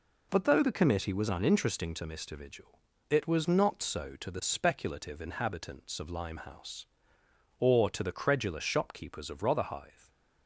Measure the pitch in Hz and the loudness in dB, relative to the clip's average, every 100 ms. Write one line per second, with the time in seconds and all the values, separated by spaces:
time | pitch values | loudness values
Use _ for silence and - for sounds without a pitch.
0 | _ _ _ 190 233 302 269 - 165 98 | _ _ _ 2 4 4 4 4 4 4
1 | - 95 107 87 113 202 - - 82 82 | 2 -2 0 2 4 4 2 -2 -6 -6
2 | 80 80 - 76 71 - - _ _ _ | -8 -8 -10 -12 -12 -16 -20 _ _ _
3 | _ 151 165 165 156 180 202 - - - | _ 2 4 0 4 4 4 2 -6 -4
4 | 69 69 - 90 - - 180 - 95 73 | -6 -10 -8 -4 -4 2 0 0 -6 -6
5 | - 76 82 - 117 87 - 69 - - | -8 -8 -8 -4 -4 -4 -10 -12 -12 -10
6 | 82 85 85 85 - - - - - _ | -6 -6 -6 -8 -12 -16 -14 -16 -16 _
7 | _ _ _ _ _ _ 127 123 101 - | _ _ _ _ _ _ 4 4 4 0
8 | 92 - - 139 107 78 - 147 - - | -6 -2 0 2 0 -4 -2 -2 -2 -10
9 | - - 71 78 107 127 95 71 71 _ | -12 -10 -10 -2 0 0 -2 -8 -12 _
10 | _ _ _ _ | _ _ _ _